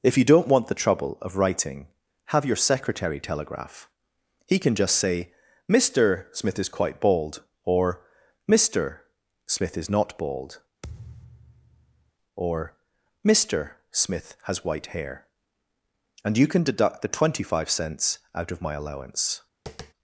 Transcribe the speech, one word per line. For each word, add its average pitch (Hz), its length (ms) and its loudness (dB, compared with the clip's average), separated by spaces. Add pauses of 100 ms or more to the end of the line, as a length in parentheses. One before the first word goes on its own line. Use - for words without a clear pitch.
If 127 140 4
you 131 60 6
don't 151 240 8
want 127 180 4
the - 100 -4
trouble - 460 0
of 95 160 -6
writing, 80 480 0 (420)
have 147 160 2
your 127 120 0
secretary 95 640 -2
telegraph. - 680 -8 (600)
He 190 100 2
can 151 160 2
just 101 220 2
say: 87 360 -2 (360)
Mister 123 640 2
Smith - 260 -4
is 98 120 -4
quite 78 300 -4
bald, 80 440 2 (220)
or 90 360 0 (460)
Mister 95 560 0 (420)
Smith - 320 -4
is 82 140 -6
not 104 260 0
bald, 67 420 -8 (1800)
or 85 420 -4 (460)
Mister 104 540 0 (140)
Smith - 520 -4
has - 220 -6
white 78 220 -4
hair. 71 380 -10 (1000)
And 107 140 0
you 139 100 6
can 175 160 2
deduct 113 400 0
the - 120 -6
twenty 151 300 0
five 80 260 -2
cents - 500 -4 (160)
out 85 160 -6
of 85 100 -8
my 78 120 -6
allowance. 73 680 -8 (640)